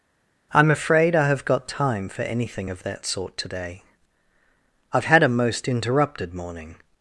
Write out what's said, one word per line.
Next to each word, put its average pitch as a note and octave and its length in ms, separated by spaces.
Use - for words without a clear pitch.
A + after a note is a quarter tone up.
"I'm D3+ 180
afraid D#3+ 440
I D3 140
have C#3 160
got B2+ 240
time G#2+ 420
for - 140
anything A2 480
of F2+ 140
that - 220
sort - 320
today. F2+ 460
I've B2+ 120
had D#3+ 180
a C#3 60
most A#2+ 380
interrupted B2 680
morning. E2+ 440